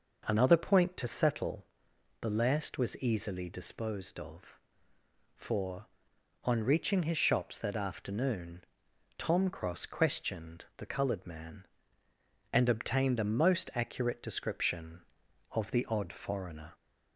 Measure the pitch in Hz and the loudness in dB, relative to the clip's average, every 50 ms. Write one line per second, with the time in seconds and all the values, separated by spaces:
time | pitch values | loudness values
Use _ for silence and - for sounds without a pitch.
0 | _ _ _ _ - - 107 107 123 131 170 165 - - 196 185 175 180 - - | _ _ _ _ -2 0 4 4 8 6 6 4 6 4 4 4 4 4 -2 -6
1 | - - - - - 151 - - 98 82 85 90 - _ _ _ _ _ _ _ | -4 -4 0 2 2 2 2 0 -4 -4 -4 -6 -14 _ _ _ _ _ _ _
2 | _ _ _ _ - 110 104 110 117 127 143 156 - - - - 127 113 - - | _ _ _ _ -4 -2 0 2 2 2 2 0 -2 -6 -2 -2 -2 -2 -2 -2
3 | 131 120 113 104 - 104 95 92 90 87 - 95 87 - - - 113 110 107 98 | 0 0 0 0 0 -2 -4 -4 -6 -6 -6 -4 -4 -4 -4 -4 -4 -4 -4 -4
4 | 90 - - - 78 76 80 90 - - - _ _ _ _ _ _ _ _ _ | -6 -8 -8 -8 -8 -8 -10 -14 -16 -20 -20 _ _ _ _ _ _ _ _ _
5 | _ _ _ _ _ _ _ _ - - 117 104 95 92 92 90 107 _ _ _ | _ _ _ _ _ _ _ _ -4 -2 0 0 0 -2 -6 -8 -12 _ _ _
6 | _ _ _ _ _ _ _ _ - 123 120 113 107 117 143 170 - - 202 185 | _ _ _ _ _ _ _ _ 0 0 2 2 4 2 2 2 2 0 0 2
7 | 160 156 165 - - 147 139 98 87 - - - - 104 - 110 101 95 90 - | 2 0 0 0 2 2 2 2 0 -4 -8 -4 -4 -2 0 0 -2 -2 -4 -6
8 | _ - 98 107 131 139 113 90 87 85 85 87 - _ _ _ _ _ _ _ | _ -4 -2 0 0 0 0 -2 -4 -8 -12 -14 -16 _ _ _ _ _ _ _
9 | _ _ _ - - - 165 185 190 185 - - - 90 87 - - - - - | _ _ _ -6 0 2 2 4 2 0 0 -2 -4 -4 -2 -4 -8 -12 0 2
10 | 160 156 - - - - 107 82 - 82 82 85 - - _ - - - - - | 2 2 2 -2 -4 -6 -6 -6 -8 -10 -12 -14 -16 -18 _ -12 -10 -6 -2 0
11 | 139 131 110 92 - 90 82 80 80 80 85 92 - _ _ _ _ _ _ _ | 2 2 0 -2 -4 -10 -10 -8 -10 -10 -12 -14 -18 _ _ _ _ _ _ _
12 | _ _ _ _ _ _ _ _ _ _ - 127 127 123 117 113 - - 120 135 | _ _ _ _ _ _ _ _ _ _ 2 4 4 4 2 2 0 0 2 2
13 | 135 135 123 113 104 104 110 123 156 185 180 - - - - 123 117 - - - | 4 4 2 2 2 2 2 4 6 6 4 4 0 -2 -4 -4 -4 -4 -4 0
14 | 120 120 120 - - 110 - - - 110 101 - - - - 85 80 80 82 90 | 0 0 0 -2 -6 -4 -4 -2 -2 -4 -2 0 -2 -2 -2 -4 -8 -10 -12 -16
15 | - _ _ _ _ _ _ _ _ _ - 113 104 - - 120 - - 113 107 | -18 _ _ _ _ _ _ _ _ _ -2 -2 -2 0 0 -2 0 2 0 0
16 | 98 87 - - - - 101 98 92 87 80 78 78 78 - _ _ _ _ _ | 0 -2 -8 -10 -4 -4 -2 -2 -4 -6 -8 -10 -10 -12 -16 _ _ _ _ _
17 | _ _ _ | _ _ _